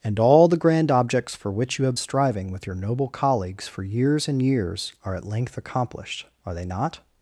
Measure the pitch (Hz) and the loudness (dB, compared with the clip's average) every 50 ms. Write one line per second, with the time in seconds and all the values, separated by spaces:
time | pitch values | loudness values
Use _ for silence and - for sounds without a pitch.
0 | - 110 104 107 113 123 143 160 170 170 170 160 - 165 160 160 160 147 139 123 | -4 -4 0 4 6 8 10 10 8 8 4 4 4 4 4 4 4 4 4 2
1 | 123 120 - 123 120 - - - - 101 98 104 127 127 - - 135 131 127 - | 2 2 0 -2 -2 -4 -16 -8 -6 -4 -2 -2 -2 -4 -2 -2 0 0 0 -4
2 | - - - 135 139 135 110 98 95 95 92 92 - 101 92 92 95 104 123 127 | -6 -2 0 0 0 0 0 -4 -6 -6 -8 -8 -8 -8 -8 -6 -4 -4 -2 -2
3 | 139 127 - - - 139 131 113 92 90 95 - - - - - 95 98 107 120 | -4 -6 -4 -2 0 2 2 0 -2 -6 -8 -12 -14 -14 -10 -10 -8 -4 -2 0
4 | 127 143 151 151 - - 143 131 131 131 135 120 95 87 92 98 - - - _ | 0 2 0 0 -2 -2 -2 0 2 2 2 0 0 -2 -6 -8 -10 -12 -14 _
5 | - 98 95 90 - 101 104 113 127 - - - - - - 131 123 - - - | -8 -6 -6 -6 -6 -6 -4 -4 -4 -6 -8 -12 -14 -6 -4 -4 -4 -4 -6 -14
6 | - - - - - _ _ _ _ 98 87 85 90 90 90 95 131 165 - - | -12 -12 -12 -14 -14 _ _ _ _ -10 -8 -8 -8 -6 -4 -4 -4 -4 -6 -10
7 | _ _ _ _ | _ _ _ _